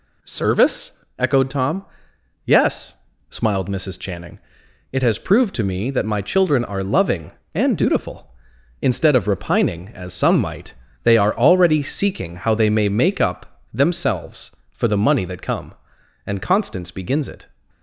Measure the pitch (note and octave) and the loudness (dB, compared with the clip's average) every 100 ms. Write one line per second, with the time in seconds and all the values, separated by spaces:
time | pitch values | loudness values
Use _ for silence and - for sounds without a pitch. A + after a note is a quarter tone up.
0 | _ _ - - G#2+ B2+ A#3+ - - _ | _ _ -10 -2 0 4 2 2 -8 _
1 | _ - B2 C3+ C3+ C#3 C3 F#3+ - - | _ -6 0 2 2 0 -2 -2 -10 -20
2 | _ _ _ _ - E3+ C#4+ - - - | _ _ _ _ 2 4 4 -2 -8 -12
3 | _ _ _ - A2 G2 F2+ F#2+ - F2 | _ _ _ -2 0 0 -2 -4 -4 -6
4 | - F2 F2 G2 _ _ _ _ _ C3 | -8 -10 -12 -16 _ _ _ _ _ 0
5 | A#2+ G#2+ - A3 A3 - G2 F#2 A#2 C3 | 0 0 2 2 4 0 -2 -2 -2 -2
6 | A2 G#2 G2 F#3+ F#3 C3+ B2 G2 F#2+ B2 | -2 -4 0 0 2 0 0 -4 0 0
7 | F#3+ F2+ D#2 - _ F3 C4+ F3+ F#3 E4 | 0 -2 -6 -20 _ -2 0 2 0 0
8 | - - - - - - _ _ C3+ - | -4 -12 -16 -20 -20 -20 _ _ 0 2
9 | D#3 C3+ G2 G2 - F#3+ D#3 E2 F#2+ - | 4 2 2 -2 0 0 0 -2 -12 -10
10 | F#2 - D3 F3+ E2+ D#2+ - - - _ | -6 0 2 2 0 -6 -12 -18 -20 _
11 | A#2+ A2+ G#2 G#2+ C3 F#3 F3 D#3 C3+ - | 2 4 4 4 4 6 4 2 0 0
12 | G3+ - E2+ F2 A2 G#2+ G#2+ G#2+ G#2 G#2 | 0 -2 -10 -4 -2 2 2 2 2 2
13 | D#3 G#3 G#2 F2+ - - _ A2 D3+ E3+ | 0 2 -2 -2 -16 -20 _ 0 0 2
14 | C3 F2+ D#2+ - - - _ - A#2 G2+ | -2 -2 -6 -10 -10 -12 _ -2 0 2
15 | G#2 C#3 F2+ F2+ - G#2+ D2+ - _ _ | 2 2 -2 -6 -6 -6 -8 -18 _ _
16 | _ _ - G2 - G3+ - F#2+ E2+ - | _ _ -6 -6 0 0 0 -6 -6 -8
17 | F#2 C#3+ A#2 - - _ _ _ | -4 -2 -4 -10 -20 _ _ _